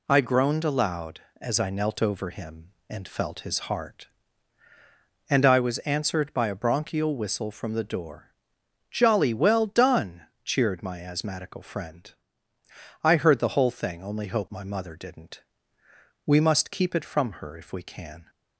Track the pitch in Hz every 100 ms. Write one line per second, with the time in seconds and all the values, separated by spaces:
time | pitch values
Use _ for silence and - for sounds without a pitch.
0 | - 143 123 127 139 156 156 135 101 87
1 | 80 - _ _ - 113 98 98 104 -
2 | 107 98 90 - 80 82 82 _ _ 104
3 | 90 - 85 87 - - - 98 78 -
4 | - _ _ _ _ _ _ - _ _
5 | _ _ _ 139 135 127 123 117 147 147
6 | 151 160 143 - 113 98 120 139 151 151
7 | 156 135 104 - 107 - 113 113 104 98
8 | 82 - _ _ _ _ _ _ _ -
9 | 226 214 139 110 175 226 220 - 262 233
10 | 98 85 - _ - - 113 90 98 87
11 | 90 90 101 92 92 95 - 107 82 82
12 | - _ _ _ _ _ _ - - -
13 | 156 170 160 135 127 - 127 - 101 85
14 | 95 107 101 107 98 104 98 101 87 78
15 | 92 80 82 - _ _ _ _ _ -
16 | _ _ - 147 160 147 - - 180 170
17 | - - 123 92 76 80 - 92 - -
18 | 82 78 82 _ _